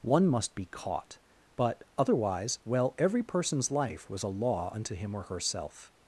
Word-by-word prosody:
One 150 Hz, +10 st, +6 dB
must 120 Hz, -, +2 dB
be 95 Hz, -, -6 dB
caught. 85 Hz, -, -7 dB, 0.4 s
But, -, -, +1 dB
otherwise, 105 Hz, +4 st, +2 dB
well, 125 Hz, +2 st, +2 dB
every 190 Hz, -, +4 dB
person's 160 Hz, -, +1 dB
life 145 Hz, 0 st, -1 dB
was 95 Hz, +1 st, -5 dB
a -, -, -1 dB
law 115 Hz, +6 st, -1 dB
unto 110 Hz, 0 st, -5 dB
him 105 Hz, 0 st, -6 dB
or 100 Hz, -, -5 dB
herself. 90 Hz, 0 st, -4 dB
115 Hz, 170 wpm, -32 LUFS, 100-145 Hz, 0.4 s, One